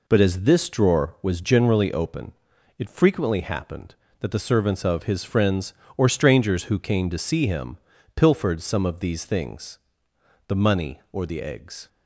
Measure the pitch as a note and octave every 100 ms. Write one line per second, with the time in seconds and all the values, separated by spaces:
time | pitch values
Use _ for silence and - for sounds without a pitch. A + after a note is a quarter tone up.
0 | _ G#2+ G2 F2+ G#2 E3+ - - G2 E2
1 | D2 _ F#2+ F2 F2+ B2 A#2+ A2 G2+ D2
2 | E2 C2+ A#1+ _ _ _ _ - - -
3 | F#3 G3 B2+ G2+ D#2 E2+ - C#2+ - _
4 | _ _ G#2+ G#2+ - A#2 G#2 G2 F#2+ E2+
5 | - F#2+ - A#2 G2+ F#2+ F#2 _ _ -
6 | B2+ - D3 C3 G#2+ F2+ - G2 - G2
7 | F2+ E2+ - E3 B2+ D#2 B1 F2+ _ _
8 | _ - D#3+ D3 G2 E2 - G#2 F#2 E2+
9 | F#2 E2 - G2 C2 G#1+ - - _ _
10 | _ _ _ _ - G2 G#2+ F#2+ D2+ C2
11 | _ G2+ E2+ E2 C#2+ A1+ E2 - - _